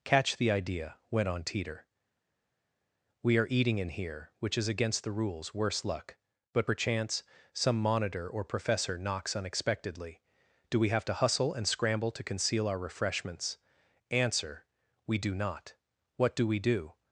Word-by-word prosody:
"Catch 135 Hz, -1 st, +5 dB
the 120 Hz, -2 st, +3 dB
idea," 90 Hz, -7 st, -1 dB, 0.2 s
went 110 Hz, -4 st, +2 dB
on 90 Hz, -1 st, -4 dB
Teeter. -, -, -5 dB, 1.4 s
"We 120 Hz, -1 st, +6 dB
are 110 Hz, -, +4 dB
eating 125 Hz, -4 st, +3 dB
in 90 Hz, -2 st, -2 dB
here, 80 Hz, -2 st, -8 dB
which 110 Hz, +1 st, 0 dB
is 110 Hz, -1 st, +1 dB
against 110 Hz, +1 st, +1 dB
the 110 Hz, -, -4 dB
rules, 100 Hz, -7 st, -3 dB
worse 105 Hz, 0 st, 0 dB
luck. -, -, -6 dB, 0.4 s
But, -, -, +2 dB
perchance, 110 Hz, -2 st, +1 dB, 0.3 s
some 120 Hz, -4 st, +3 dB
monitor 105 Hz, -5 st, +1 dB
or 105 Hz, +1 st, -4 dB
professor 95 Hz, 0 st, 0 dB
knocks 95 Hz, +3 st, -2 dB
unexpectedly. 85 Hz, -3 st, -3 dB, 0.5 s
Do 115 Hz, -, +4 dB
we 110 Hz, -2 st, +4 dB
have 110 Hz, 0 st, +1 dB
to -, -, 0 dB
hustle -, -, +3 dB
and 105 Hz, -5 st, -3 dB
scramble 115 Hz, +2 st, +2 dB
to -, -, -9 dB
conceal 105 Hz, +3 st, +1 dB
our 95 Hz, -2 st, -1 dB
refreshments? 90 Hz, -3 st, -3 dB, 0.5 s
Answer 120 Hz, -3 st, +1 dB, 0.4 s
we 110 Hz, -1 st, +1 dB
do 100 Hz, -1 st, -2 dB
not. 95 Hz, -5 st, -5 dB, 0.4 s
What 125 Hz, -1 st, +3 dB
do 120 Hz, -3 st, +3 dB
we 110 Hz, -1 st, +2 dB
do?" 100 Hz, -8 st, 0 dB
105 Hz, 160 wpm, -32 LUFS, 95-115 Hz, 1.4 s, We